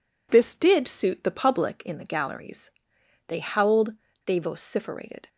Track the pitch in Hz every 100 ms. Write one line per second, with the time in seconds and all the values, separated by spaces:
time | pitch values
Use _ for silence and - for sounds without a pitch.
0 | _ _ _ 233 233 - 330 370 254 -
1 | 185 180 185 - 269 262 156 - - 156
2 | - 160 139 - - - - _ _ _
3 | _ _ - 165 - 214 208 220 220 220
4 | _ _ - 185 160 160 - 220 - -
5 | - 50 -